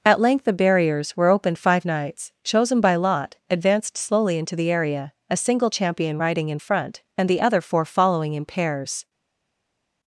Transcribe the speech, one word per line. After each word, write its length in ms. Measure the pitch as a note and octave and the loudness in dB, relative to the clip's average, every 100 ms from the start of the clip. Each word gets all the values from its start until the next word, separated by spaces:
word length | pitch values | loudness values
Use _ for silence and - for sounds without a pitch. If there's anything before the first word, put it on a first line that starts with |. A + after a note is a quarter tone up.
At 160 | G#3+ G3+ | 4 4
length 260 | A#3 C4+ | 4 2
the 80 | - | 0
barriers 600 | F3+ F#3+ F#3 E3 D3 D3 | 2 2 4 2 0 -4
were 140 | - F3 | 0 2
opened, 300 | G3+ F3+ E3+ | 2 0 0
five 260 | F#3+ F3+ | 0 0
knights, 460 | F3 D#3 C#3+ - - _ | 0 -4 -6 -10 -18 _
chosen 380 | - A3 A#3+ B3+ | -2 0 2 2
by 140 | G3 | 2
lot, 400 | F3 F#3 D#3+ C3+ - _ | 2 0 -2 -6 -14 _
advanced 460 | F3 F#3+ G#3 - - | 0 2 0 -2 -10
slowly 420 | - G#3 G#3+ E3 | -2 0 0 -2
into 160 | D#3+ | -4
the 160 | E3+ E3+ | -4 -2
area; 420 | E3+ D#3 C#3+ C#3+ _ _ | 0 -2 -4 -8 _ _
a 80 | F3+ | -4
single 320 | - B3 A#3 | 0 0 0
champion 520 | - F3+ E3+ D#3+ D#3 | 0 -4 -2 -4 -2
riding 320 | E3 E3 D#3 | -2 -2 -4
in 100 | D3+ | -6
front, 460 | - G3 C3+ - _ - | -2 -2 -2 -12 _ -4
and 120 | F#3 | 0
the 120 | F#3 | 2
other 200 | A#3 G3+ | 2 0
four 240 | - E3+ | 0 -2
following 480 | D#3 - F#3 E3+ D#3 | 0 2 2 2 -2
in 100 | D3+ | -6
pairs. 600 | D3+ - E3 C#3+ C3 - - _ _ _ _ _ _ _ _ _ _ | -6 -4 -4 -4 -8 -12 -14 _ _ _ _ _ _ _ _ _ _